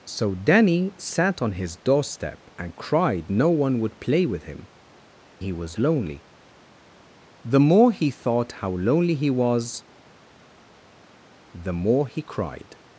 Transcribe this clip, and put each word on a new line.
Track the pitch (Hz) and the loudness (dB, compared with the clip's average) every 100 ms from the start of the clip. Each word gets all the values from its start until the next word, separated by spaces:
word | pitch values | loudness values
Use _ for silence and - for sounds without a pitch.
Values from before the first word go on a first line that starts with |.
So | - - 107 | -12 -4 -4
Danny | 92 104 196 214 170 185 - | 0 2 4 4 2 -2 -6
sat | - - 185 180 | -6 0 0 0
on | 117 | -4
his | 90 90 - | -2 -6 -4
doorstep | - 139 - - 76 - - - | 2 2 0 -8 -10 -10 -20 -12
and | 87 | -12
cried | - - 156 175 92 80 | -10 -2 0 2 -2 -2
no | 101 156 | 0 2
one | 160 135 123 | 2 0 0
would | 110 - | -2 -6
play | - 156 165 | -2 0 0
with | 85 | -4
him | - 73 - - - - - - - - | -8 -16 -18 -20 -20 -20 -20 -20 -20 -10
he | 95 | -8
was | 85 82 107 | -6 -6 -2
lonely. | 135 156 85 71 - - - - - - - - - - - - | 0 0 -4 -10 -18 -20 -20 -20 -20 -20 -20 -20 -20 -20 -20 -16
The | 120 135 | 0 4
more | 147 185 240 | 6 8 6
he | 190 151 | 4 -2
thought | - 127 117 120 | -2 0 0 -2
how | - 98 90 | -6 -4 -2
lonely | 95 156 175 | 0 2 0
he | 151 147 | 0 0
was, | 127 120 120 117 - - - - - - - - - - - - - - - - - - | 0 0 0 -4 -12 -16 -20 -20 -20 -20 -20 -20 -20 -20 -20 -20 -20 -20 -20 -20 -20 -20
the | 87 90 | -12 -6
more | 87 95 127 135 | -2 0 0 0
he | - | -6
cried. | - - 85 62 - - - | -8 -6 -6 -8 -18 -20 -20